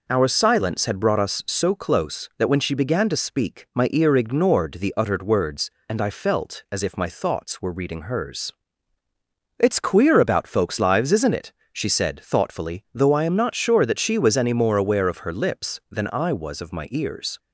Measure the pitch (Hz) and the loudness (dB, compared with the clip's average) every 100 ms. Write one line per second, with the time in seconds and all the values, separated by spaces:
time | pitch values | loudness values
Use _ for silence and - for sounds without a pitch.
0 | _ 127 131 - 220 240 92 - - 98 | _ 2 2 2 2 2 0 -2 -4 0
1 | 110 107 101 - - - 175 - - 120 | 2 2 -2 -4 -8 -2 -2 -2 0 0
2 | 78 - - _ 110 143 - 135 135 165 | 0 -8 -14 _ 2 2 0 -2 0 0
3 | 214 160 - - 101 - - - 127 147 | 0 -2 -4 -4 -4 -6 -8 -2 0 2
4 | 160 135 110 139 185 120 78 85 95 - | 4 4 2 0 2 2 0 -4 -4 -2
5 | 104 95 92 107 80 73 - _ - 110 | 0 -2 2 2 2 -4 -10 _ -8 -4
6 | 104 - 196 139 - - _ 98 98 - | -4 -2 -2 -2 -4 -14 _ -4 -4 -4
7 | 87 - 185 117 - - 92 87 87 82 | -6 -4 -4 -4 -6 -8 -6 -6 -8 -8
8 | 85 120 71 64 - _ _ _ _ _ | -6 -6 -6 -10 -12 _ _ _ _ _
9 | _ _ _ _ _ _ 247 - - 190 | _ _ _ _ _ _ 2 2 2 4
10 | 294 254 110 87 - 107 87 - 95 98 | 6 4 4 0 0 -2 -2 0 2 2
11 | 135 214 247 135 - _ _ - 104 - | 2 2 2 0 -6 _ _ -6 -4 -2
12 | 82 71 - 120 - - 82 90 _ 113 | -2 -4 -2 0 0 -4 -8 -8 _ 0
13 | 139 147 160 190 240 - - 233 120 107 | 2 4 2 0 -2 -2 2 2 2 0
14 | - 220 123 120 120 120 113 104 98 101 | 0 2 4 4 0 2 2 2 2 2
15 | 92 85 87 85 185 - - - _ 101 | 2 -2 -8 -4 -6 -6 -10 -12 _ -6
16 | 104 123 175 110 76 76 82 82 76 139 | -4 -4 -2 -2 -6 -8 -8 -8 -6 -4
17 | 151 - - - _ | -4 -6 -10 -12 _